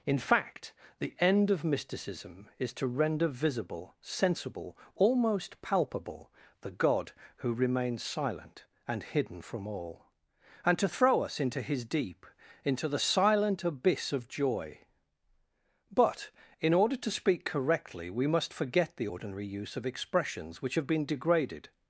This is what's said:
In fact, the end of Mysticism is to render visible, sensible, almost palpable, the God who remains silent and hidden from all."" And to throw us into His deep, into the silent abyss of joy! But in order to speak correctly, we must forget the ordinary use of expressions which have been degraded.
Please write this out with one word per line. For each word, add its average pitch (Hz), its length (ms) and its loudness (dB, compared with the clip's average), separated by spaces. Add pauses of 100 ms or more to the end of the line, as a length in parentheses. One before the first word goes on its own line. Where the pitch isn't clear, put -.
In 139 120 2
fact, - 560 0 (240)
the - 220 -6
end 196 320 6
of 160 120 0
Mysticism 101 920 -4
is 123 160 -4
to - 140 -2
render 156 400 0
visible, 120 720 -4
sensible, - 760 -2 (200)
almost 226 680 2
palpable, 98 680 -2 (300)
the 98 100 -8
God 107 400 2 (260)
who 120 160 -2
remains 123 480 0
silent - 640 -4 (220)
and 117 160 -4
hidden 92 400 -2
from 101 260 -8
all."" 87 380 -8 (600)
And 175 120 4
to 196 100 2
throw 254 320 4
us 98 180 -4
into 135 220 0
His 120 240 -2
deep, 117 420 -4 (380)
into 143 240 0
the 139 120 0
silent 208 680 2
abyss 151 480 0
of 123 160 -4
joy! 107 500 -2 (1120)
But - 360 4 (320)
in 160 100 4
order 214 240 4
to 233 160 -4
speak - 320 0
correctly, 131 680 -2
we 120 160 0
must 156 280 0
forget 160 420 0
the 107 120 -2
ordinary 101 420 -6
use 101 280 -6
of 120 120 -4
expressions - 760 -4
which 131 140 -4
have 151 120 0
been 156 200 0
degraded. 139 640 0 (200)